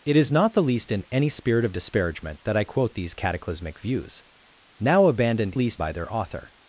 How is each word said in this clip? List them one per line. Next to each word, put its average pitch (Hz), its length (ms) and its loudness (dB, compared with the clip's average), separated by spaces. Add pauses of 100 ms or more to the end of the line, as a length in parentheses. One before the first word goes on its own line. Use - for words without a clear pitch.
It 143 120 0
is 147 160 4
not 190 220 4
the 202 100 2
least 127 280 0
in 101 200 -2
any 139 180 2
spirit 117 340 2
of 110 80 0
disparagement 85 720 -2
that 107 140 0
I 104 60 2
quote 123 320 -2
these 87 180 -6
cataclysmic 85 640 -6
views, - 460 -6 (560)
now 170 260 4
abandoned 117 480 2
least 120 280 0
by 78 160 -4
their 82 200 -8
author. - 380 -8 (180)